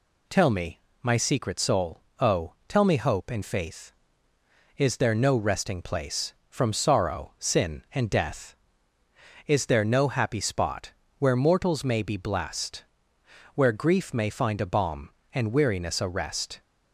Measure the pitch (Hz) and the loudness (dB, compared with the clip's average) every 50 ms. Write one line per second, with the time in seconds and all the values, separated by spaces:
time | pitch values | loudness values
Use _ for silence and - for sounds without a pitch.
0 | _ _ _ _ _ _ - 196 180 139 107 92 85 85 - _ _ _ _ _ | _ _ _ _ _ _ 4 4 6 6 4 2 -2 -6 -10 _ _ _ _ _
1 | - 123 120 117 - - 151 120 - - 90 - - - 110 95 92 82 - - | -2 0 0 0 2 0 -2 -2 -2 -6 -6 -4 0 2 2 2 0 -2 -6 -14
2 | _ _ _ - 135 113 98 87 82 - _ _ _ _ - 208 208 190 170 120 | _ _ _ 0 2 2 2 0 -2 -8 _ _ _ _ 2 4 4 4 2 2
3 | - 143 110 92 - - 127 110 92 - - 101 82 80 - - - - _ _ | 2 0 0 0 -2 -6 -8 -8 -6 -4 -4 -6 -6 -6 -10 -16 -20 -20 _ _
4 | _ _ _ _ _ _ _ _ _ _ _ _ _ _ _ - 143 131 - - | _ _ _ _ _ _ _ _ _ _ _ _ _ _ _ 0 0 0 2 2
5 | 135 117 110 110 127 139 135 117 101 107 95 - - - 98 87 - - 92 85 | 0 2 2 4 4 4 2 2 2 0 0 0 -4 -6 -8 -8 -6 -6 -6 -6
6 | 73 - - - - - _ _ _ _ - - 135 110 104 - - 160 143 113 | -6 -6 -6 -6 -6 -8 _ _ _ _ -2 0 0 0 0 0 2 4 4 4
7 | 92 76 73 - - - _ _ - - - 165 107 80 76 67 _ _ - 143 | 4 0 -2 -6 -10 -14 _ _ -6 0 0 0 0 0 -6 -10 _ _ -4 -4
8 | 120 98 - 107 82 73 - - - - - _ _ _ _ _ _ _ _ _ | -2 0 0 0 0 -2 -6 -12 -18 -20 -20 _ _ _ _ _ _ _ _ _
9 | _ _ _ _ - - - - - - 151 135 - - 135 113 104 107 120 131 | _ _ _ _ -20 -20 -20 -16 0 0 2 2 4 2 2 4 4 4 2 2
10 | 143 135 - 135 113 - - 101 - - - - 92 76 - - - - _ _ | 2 2 0 0 -2 -2 -2 -4 -6 -4 -2 0 -2 -2 -2 -8 -14 -18 _ _
11 | _ _ _ _ 139 135 123 123 135 156 180 180 - 185 160 120 - 131 117 110 | _ _ _ _ 2 2 2 4 4 4 2 4 2 -2 -2 -2 -2 -2 -2 -2
12 | 101 - 107 92 - 107 98 90 80 - - - - - - - _ _ _ _ | -2 -4 -6 -6 -4 -4 -4 -2 -4 -6 -8 -8 -8 -8 -10 -16 _ _ _ _
13 | _ _ _ _ _ _ - - - - _ - 139 123 113 104 - 156 180 196 | _ _ _ _ _ _ -20 -20 -20 -10 _ 2 2 2 2 2 2 2 2 2
14 | - - - 120 107 107 - - 131 110 107 101 107 90 - 107 95 85 76 71 | 0 -2 -2 -2 -2 -2 -2 -2 -2 -2 0 -2 -2 0 0 0 0 0 -4 -8
15 | 71 - _ _ _ _ - 135 117 107 113 147 151 127 101 90 85 85 - - | -12 -16 _ _ _ _ -4 -2 -2 0 2 2 2 2 0 -2 -4 -4 -4 -4
16 | 110 92 87 95 78 71 - - - - - - _ _ _ _ _ _ | -4 -4 -4 -4 -6 -6 -6 -8 -8 -10 -12 -20 _ _ _ _ _ _